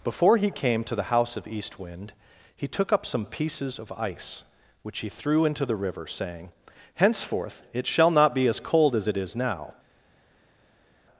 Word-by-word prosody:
Before 185 +6 +5
he 205 -1 +1
came 120 - 0
to 120 - -4
the 105 0 -4
house 120 0 +2
of - - -8
East 105 -3 -7
Wind, 95 +3 -12 0.4
he 140 - -5
took 195 +8 -2
up 210 - +3
some 115 -4 -3
pieces 150 -1 -4
of - - -12
ice - - -6 0.4
which - - -7
he - - -5
threw 155 +2 +1
into 150 -2 0
the 120 -5 0
river, 95 -3 -5
saying," 85 +1 -6 0.5
Henceforth - - +1
it 125 +1 -4
shall 165 +5 +6
not 150 -4 +6
be 130 -1 +3
as 115 - +1
cold 155 -6 +4
as 110 -1 0
it 105 -2 0
is 95 0 -4
now. 120 -11 -3
125 Hz, 180 wpm, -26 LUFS, 105-150 Hz, 0.5 s, shall